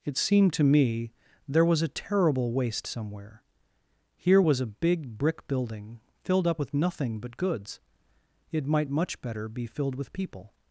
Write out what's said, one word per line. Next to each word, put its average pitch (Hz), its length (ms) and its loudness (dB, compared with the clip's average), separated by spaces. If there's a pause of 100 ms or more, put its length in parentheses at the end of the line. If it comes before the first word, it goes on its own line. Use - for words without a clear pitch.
It 139 140 -6
seemed 202 360 4
to 156 100 2
me 123 480 2 (360)
there 156 180 4
was 165 160 2
a 165 60 0
terrible 147 640 0
waste 123 360 -4
somewhere. 104 560 -10 (720)
Here 190 260 4
was 151 200 4
a 127 60 0
big 139 520 -2
brick 147 280 -2
building 113 540 -6 (240)
filled 185 240 2
up 160 140 -2
with 143 140 -4
nothing 139 460 -2
but 120 180 -10
goods. 127 420 -4 (720)
It 147 160 -2
might 151 220 0
much 151 320 -2
better 110 280 -6
be 117 180 -6
filled 139 280 -4
with 135 180 -8
people. - 400 -8 (180)